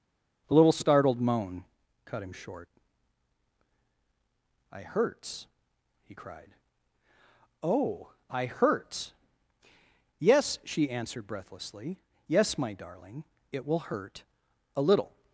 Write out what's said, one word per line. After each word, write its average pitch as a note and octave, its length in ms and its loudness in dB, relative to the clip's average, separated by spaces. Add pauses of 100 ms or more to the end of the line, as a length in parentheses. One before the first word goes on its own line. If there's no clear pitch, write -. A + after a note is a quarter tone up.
(460)
The C3+ 80 0
little D#3+ 180 10
startled C#3 480 4
moan G#2 440 -2 (420)
cut A2+ 160 -8
him F#2 100 -12
short. F2 380 -16 (2000)
'I G2 100 -16
hurts!' - 680 -6 (560)
he - 100 -20
cried. E2+ 400 -16 (1080)
'Oh, E3+ 500 -2 (180)
I B2+ 160 -2
hurts!' - 680 0 (1040)
'Yes,' A#3 460 4
she D3 260 0
answered A#2 380 -8
breathlessly, G#2 720 -12 (280)
'yes, G3 300 2
my A#2 160 -2
darling, F2+ 500 -14 (280)
it C3 140 -8
will D#3+ 140 0
hurt - 440 -8 (520)
a C#3 60 0
little.' D3+ 300 2 (220)